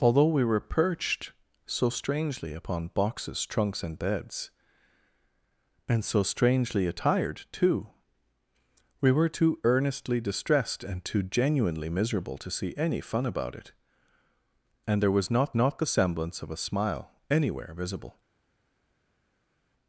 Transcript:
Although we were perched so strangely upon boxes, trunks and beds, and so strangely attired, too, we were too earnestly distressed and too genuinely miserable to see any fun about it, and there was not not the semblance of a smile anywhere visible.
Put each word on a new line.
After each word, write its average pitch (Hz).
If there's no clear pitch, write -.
Although 131
we 151
were 113
perched -
so -
strangely 143
upon 85
boxes, -
trunks 104
and 82
beds, -
and 113
so 104
strangely 120
attired, 127
too, 151
we 131
were 156
too 160
earnestly 127
distressed 117
and 92
too 104
genuinely 95
miserable 92
to 92
see -
any 147
fun 127
about 64
it, -
and 104
there 98
was 98
not 123
not 123
the 151
semblance 85
of -
a 80
smile 98
anywhere 104
visible. 90